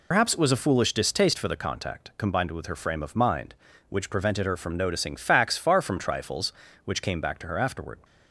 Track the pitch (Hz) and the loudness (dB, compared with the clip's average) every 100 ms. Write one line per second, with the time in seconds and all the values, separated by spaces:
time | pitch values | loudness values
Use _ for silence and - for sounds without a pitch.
0 | _ 190 226 - 147 131 151 127 110 - | _ 2 4 4 4 4 4 4 4 2
1 | 107 - 190 - 95 78 80 58 - 64 | 0 4 2 2 -2 -2 -4 -6 -8 -10
2 | - - 104 90 87 82 80 80 85 80 | -14 -4 0 0 0 -4 -8 -6 -4 -4
3 | 73 110 120 76 - - - - _ 98 | -4 2 2 2 -6 -18 -20 -20 _ -6
4 | - 101 104 101 95 90 87 82 92 85 | -4 -2 0 0 -2 -2 -4 -2 -2 -2
5 | - 73 - 151 117 - 160 190 - 95 | -6 -6 2 4 4 0 2 2 0 -4
6 | - 69 - 67 - - - - - 98 | -4 -6 -6 -6 -6 -8 -20 -14 -6 -4
7 | - 85 78 73 85 85 131 - 71 - | -2 -2 -4 -6 -6 -2 -2 -4 -12 -14
8 | _ _ _ | _ _ _